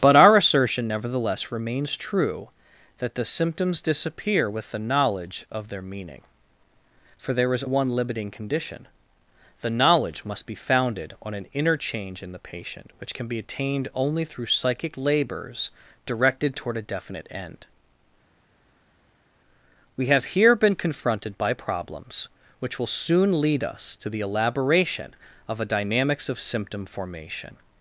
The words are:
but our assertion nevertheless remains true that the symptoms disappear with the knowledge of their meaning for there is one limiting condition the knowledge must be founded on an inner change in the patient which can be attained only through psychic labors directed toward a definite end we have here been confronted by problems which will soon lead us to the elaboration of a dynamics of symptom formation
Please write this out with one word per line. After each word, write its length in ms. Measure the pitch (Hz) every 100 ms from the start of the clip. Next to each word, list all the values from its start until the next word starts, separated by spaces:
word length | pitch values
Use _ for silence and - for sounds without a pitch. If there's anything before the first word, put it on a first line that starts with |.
but 140 | 139
our 200 | 139 185
assertion 520 | 214 - 143 127 - 117
nevertheless 640 | 107 120 127 110 92 -
remains 440 | 113 113 127 143
true 540 | - - 196 127 80 104 _ _ - _ _
that 160 | 123
the 100 | -
symptoms 560 | 117 - 165 160 180 170
disappear 680 | - 151 156 - 208 202 110
with 220 | 110 -
the 80 | 107
knowledge 680 | 110 139 135 95 87 - -
of 180 | 110 107
their 140 | 101
meaning 380 | 92 98 87 67 _ _ _ _ _ _ _ _ _ _
for 140 | -
there 200 | 123 127
is 100 | 123
one 280 | 131 135 131
limiting 400 | 123 120 113 104
condition 560 | - 107 156 - - - _ _ _ _ _ _ _
the 80 | 117
knowledge 560 | 117 139 170 98 78
must 220 | 104 104 -
be 80 |
founded 580 | 110 - 127 127 101 80 -
on 140 | 107
an 100 | 101 -
inner 240 | 139 160 156
change 460 | - 113 95 90
in 80 | 92
the 80 | 90
patient 540 | - 87 85 - - _
which 140 | -
can 140 | - 117
be 100 | 117
attained 520 | 107 - 139 139 127
only 320 | - 139 160
through 220 | 160 - 117
psychic 500 | - 127 123 165 -
labors 720 | 135 147 120 87 82 - - - - _ -
directed 480 | 113 131 127 147
toward 200 | 135 123
a 140 | 113 107
definite 380 | 95 - 90 -
end 380 | 92 87 - - _ _ _ _ _ _ _ _ _ _ _ _ _ _ _ _ _ _ _ _ _ _ -
we 120 | 127
have 280 | 139 - 190
here 180 | 226 240
been 200 | 208 196
confronted 640 | 170 147 123 107 110 98
by 160 | 104
problems 720 | 123 - 90 87 78 - - - _ _ _
which 180 | 127 -
will 80 | 120
soon 540 | - - 170 196 165
lead 240 | 151 143
us 320 | 95 - - -
to 80 | -
the 100 | 107
elaboration 920 | 98 104 117 135 131 170 180 - - - - - -
of 100 | 110
a 80 | 107
dynamics 600 | 104 101 117 139 143 -
of 100 | 123
symptom 460 | - 117 101 101
formation 720 | 95 - 92 85 78 - - - _ _